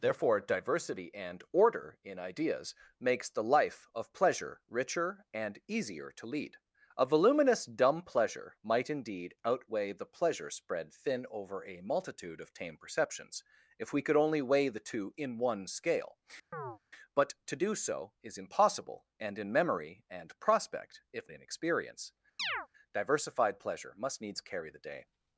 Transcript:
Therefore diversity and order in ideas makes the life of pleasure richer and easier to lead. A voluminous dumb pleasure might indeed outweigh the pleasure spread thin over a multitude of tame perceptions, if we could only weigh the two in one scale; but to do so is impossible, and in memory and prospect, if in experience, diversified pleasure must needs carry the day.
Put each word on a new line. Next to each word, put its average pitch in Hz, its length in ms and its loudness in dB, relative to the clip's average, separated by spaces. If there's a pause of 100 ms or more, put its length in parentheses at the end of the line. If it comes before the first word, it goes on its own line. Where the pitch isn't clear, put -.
Therefore 120 380 4
diversity 98 720 -2
and 90 300 -10 (100)
order - 500 4
in 95 140 -10
ideas 92 560 -4 (260)
makes 123 300 0
the 110 140 -4
life 113 500 2
of 113 200 -8
pleasure 143 540 2
richer 170 640 -4
and 107 360 -6
easier 101 460 -6
to - 120 -14
lead. 123 320 -6 (400)
A 131 80 4
voluminous 240 640 6
dumb 127 340 4
pleasure - 640 0
might 117 260 2
indeed 104 460 -6 (100)
outweigh 110 480 0
the 95 140 -10
pleasure 101 420 0
spread 82 420 -6
thin 127 380 -2
over 98 340 -8
a 92 180 -14
multitude 98 600 -6
of 80 100 -14
tame 82 260 -10
perceptions, - 680 -4 (340)
if - 160 -8
we 143 80 2
could 147 160 4
only 156 240 4
weigh 139 280 4
the 107 100 -6
two 104 380 -6
in 131 200 -6
one 110 300 0
scale; - 500 -2 (1000)
but 139 180 2 (140)
to 147 80 -6
do 196 180 0
so 76 480 -6
is 107 160 -14
impossible, - 720 0 (120)
and 104 200 -6
in 101 120 -4
memory 101 560 0
and 87 300 -14
prospect, - 640 0 (100)
if 117 200 -10
in 71 120 -18
experience, 107 680 -4 (800)
diversified 120 680 0
pleasure 82 400 -8
must 131 220 -6
needs 104 200 -8
carry 82 300 -8
the 73 80 -20
day. 71 280 -12 (300)